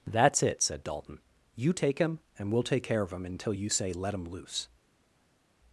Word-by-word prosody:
"That's - - +6
it," - - +3
said - - +1
Dalton. - - -8 0.3
"You 135 +10 +2
take 145 -6 +1
him, 160 -2 +1 0.2
and 100 0 -4
we'll 120 +2 +3
take 125 +1 +1
care 110 -2 +1
of 95 - -8
him 90 0 -7
until 90 +5 -4
you 100 +1 -4
say 95 -3 +2
let 95 +3 -4
him 90 -3 -6
loose." 85 -7 -6
105 Hz, 200 wpm, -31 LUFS, 90-125 Hz, 0.3 s, That's